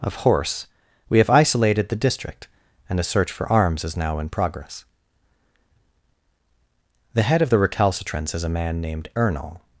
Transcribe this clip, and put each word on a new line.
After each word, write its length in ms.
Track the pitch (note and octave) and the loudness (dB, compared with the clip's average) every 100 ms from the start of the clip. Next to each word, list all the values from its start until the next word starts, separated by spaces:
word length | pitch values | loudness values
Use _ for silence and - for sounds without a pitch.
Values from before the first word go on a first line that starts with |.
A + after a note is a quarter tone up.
Of 140 | - | -8
horse, 520 | - B2+ E2 C#2+ - - _ _ _ _ | 0 2 2 0 -10 -14 _ _ _ _
we 100 | A2 | 4
have 100 | A2 | 6
isolated 600 | C#3 D#3 A#2+ A2 G#2+ G2+ | 4 4 2 2 2 -2
the 60 | |
district, 520 | G#2+ C3 - - - - _ _ _ - | 0 0 -2 -10 -14 -20 _ _ _ -4
and 100 | F2+ | -2
a 40 | |
search 280 | F2 G#2 F2+ | 0 0 0
for 200 | - - | -4 0
arms 320 | A2 F#2 D#2+ | 2 2 0
is 120 | D#2+ | -6
now 240 | E2 D#2+ D#2 | -4 -4 -4
in 100 | D#2 | -6
progress. 540 | - F2 D2+ D2 - _ _ _ _ _ _ _ _ _ _ _ _ _ _ _ _ _ _ _ _ _ _ _ | -4 -4 -4 -14 -20 _ _ _ _ _ _ _ _ _ _ _ _ _ _ _ _ _ _ _ _ _ _ _
"The 80 | A2+ | -2
head 200 | G#2+ D#3+ | 2 2
of 80 | D3 | 4
the 80 | A2+ | 4
recalcitrants 760 | G2 - G2+ F#2 - D#2 D#2 | 2 2 0 0 -8 -6 -6
is 80 | E2+ | -4
a 60 | E2+ | -4
man 320 | E2+ E2 E2 | -2 -2 -4
named 280 | E2 D#2 E2 | -4 -6 -6
Ernol. 460 | - A#2 D2+ D#2+ E2+ _ _ | -2 0 -2 -8 -16 _ _